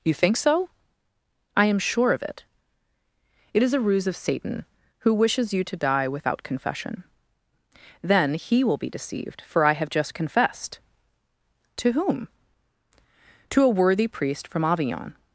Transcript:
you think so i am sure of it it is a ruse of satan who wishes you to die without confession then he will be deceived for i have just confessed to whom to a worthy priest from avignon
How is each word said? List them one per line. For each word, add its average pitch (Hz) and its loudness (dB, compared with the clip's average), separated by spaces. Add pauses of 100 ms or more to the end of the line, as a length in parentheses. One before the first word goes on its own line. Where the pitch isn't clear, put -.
you 156 2
think 190 2
so 339 2 (840)
i 208 4
am 208 2
sure 233 0
of 139 0
it - -10 (1080)
it 214 2
is 247 2
a 277 0
ruse 196 0
of 185 -4
satan - -6 (360)
who 220 2
wishes 220 0
you 190 0
to - -8
die 135 0
without 139 -4
confession - -6 (960)
then 170 2
he 240 0
will 175 0
be 127 -8
deceived - -10
for - 0
i 151 4
have 151 -4
just - -2
confessed - -2 (960)
to 240 2
whom 339 -2 (1200)
to 277 4
a 269 6
worthy 190 2
priest - -6
from 165 -2
avignon 156 -2 (180)